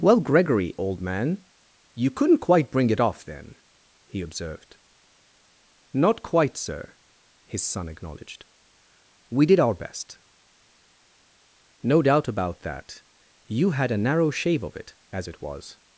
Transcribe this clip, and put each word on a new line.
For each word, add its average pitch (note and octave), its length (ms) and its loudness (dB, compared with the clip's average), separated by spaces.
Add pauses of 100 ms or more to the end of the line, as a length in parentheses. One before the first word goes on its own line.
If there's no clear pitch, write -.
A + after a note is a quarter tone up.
"Well, G#3 180 6
Gregory, C3 600 2
old F#2+ 200 -2
man, G2+ 440 -4 (500)
you B2 160 0
couldn't D#4 300 2
quite E3+ 320 2
bring C3 180 2
it A2 100 2
off A#2 240 0
then?" C#2+ 340 -16 (500)
he G2 140 -8
observed. D#2+ 560 -10 (1160)
"Not E3+ 300 2
quite, D#3+ 340 0
sir," - 380 -10 (500)
his - 200 -8
son F2 240 -8
acknowledged. - 560 -14 (840)
"We C#3 160 4
did F3+ 140 6
our A#2 160 2
best." - 440 -14 (1600)
"No C#3 180 4
doubt C#3+ 280 2
about F#2 320 -4
that. C#2+ 420 -12 (420)
You D3 260 0
had C3 200 -2
a A2 60 0
narrow D3 340 2
shave D3+ 320 -2
of E2 140 -10
it, - 180 -16 (160)
as F#2 160 -6
it F2 140 -14
was." - 380 -12 (180)